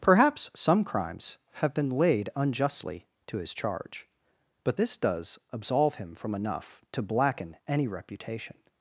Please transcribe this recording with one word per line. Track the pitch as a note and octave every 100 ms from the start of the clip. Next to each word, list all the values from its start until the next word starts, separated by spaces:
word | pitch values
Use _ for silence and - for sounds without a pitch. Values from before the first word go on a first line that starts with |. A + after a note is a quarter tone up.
Perhaps | - F#3+ D4 D4 -
some | - - F#3+
crimes | - A2+ E2+ F2 - - _
have | - D3
been | D3+ C#3+
laid | C3 F3 A2+ G2+
unjustly | C#3 C#3+ A#2 C#3 - - F2 _ _ -
to | G#2+
his | E2
charge, | - A2 F#2 - - - _ _ _ _ _
but | -
this | B2 A#3
does | - A2+ E2+ E2+ - _
absolve | A#2 - C3 D3+
him | - F2+
from | E2+ A2
enough | G2+ G#2+ D#2 - - _
to | -
blacken | G2+ A2 C3+ B2 F2 - -
any | C#3+ C3
reputation. | F#2 - G2+ - A2+ - - _ _